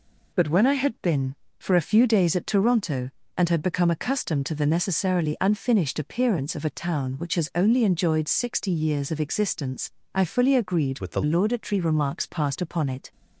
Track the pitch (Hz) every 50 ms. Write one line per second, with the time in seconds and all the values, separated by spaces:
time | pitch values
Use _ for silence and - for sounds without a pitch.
0 | _ - _ _ _ _ _ - 165 151 151 190 226 262 285 269 240 285 214 _
1 | - 180 156 139 131 135 139 _ - - _ _ - - 190 175 - - - 220
2 | 247 226 226 202 175 170 156 175 - - - 196 196 240 247 226 - - 143 131
3 | 123 131 _ - - - _ - 175 160 175 160 156 185 - - 175 170 165 -
4 | - - 277 - - - 160 139 139 - 156 147 147 147 160 175 - - 165 -
5 | - 185 185 180 160 151 147 - 185 202 208 - - - 233 208 160 - - -
6 | 147 _ - - 254 247 196 156 131 - - 151 147 151 _ - - 175 170 143
7 | 135 131 135 135 170 165 - 175 151 - _ 175 190 214 240 254 233 196 180 -
8 | 185 165 156 156 151 - - - - 240 - - - 196 175 160 156 156 151 143
9 | 139 - 160 143 151 147 - - 208 - - - 143 127 131 120 - - - -
10 | - _ _ 190 190 - - 254 247 269 277 254 202 - 185 165 147 135 131 -
11 | 98 87 - 101 98 151 160 170 196 214 247 233 - - 202 196 170 165 156 151
12 | 147 139 151 - - - - - 151 139 135 - 175 - - 170 147 135 127 135
13 | - - _ _ _ _ _ _